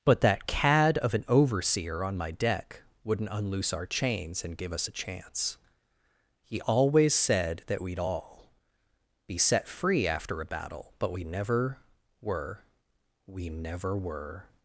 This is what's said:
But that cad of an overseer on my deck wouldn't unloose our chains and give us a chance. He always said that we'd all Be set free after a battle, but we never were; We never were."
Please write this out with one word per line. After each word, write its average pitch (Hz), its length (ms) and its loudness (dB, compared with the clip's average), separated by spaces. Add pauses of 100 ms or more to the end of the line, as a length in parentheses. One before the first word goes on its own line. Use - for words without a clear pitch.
But 127 180 6
that 101 260 4
cad 156 500 4
of - 160 2
an 107 140 -2
overseer 95 760 2
on 98 140 -2
my 82 140 -2
deck - 520 -2 (200)
wouldn't 107 280 -2
unloose 98 420 -2
our 87 120 -6
chains 90 580 -4
and 82 140 -8
give 90 160 -6
us - 160 -4
a - 40 -8
chance. - 680 -8 (880)
He 107 160 -6
always 143 520 4
said 87 540 0
that 101 140 -2
we'd 90 180 -6
all 90 520 -6 (760)
Be 90 100 -6
set - 300 0
free 175 400 0
after 80 340 -4
a 78 60 -6
battle, 73 540 -10
but 92 140 -2
we 92 120 -6
never 117 540 -2 (420)
were; 90 420 -6 (640)
We 92 220 -8
never 85 480 -4
were." 80 500 -8 (180)